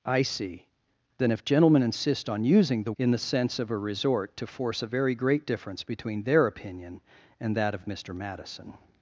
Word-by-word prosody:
I 130 +1 +3
see, 95 -9 -5 0.5
then 125 -3 +3
if 110 - -4
gentlemen 150 -1 +7
insist 120 +6 -1
on 110 -2 -2
using 135 - +5
the" 115 - -4
in 125 -1 +2
the 120 - +3
sense 125 +2 -1
of 120 -2 -4
a 115 - -1
resort 105 +5 -2
to - - -7
force 120 -3 -4
a 120 - -5
very 130 +2 0
great 135 +5 +1
difference 105 -6 -6
between 110 -2 -7
their 155 +7 +5
opinion 90 -2 -11 0.4
and 110 -1 -2
that 105 -1 0
of 90 0 -14
Mister 95 -2 -9
Madison. 95 +1 -11
115 Hz, 195 wpm, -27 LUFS, 105-130 Hz, 0.5 s, gentlemen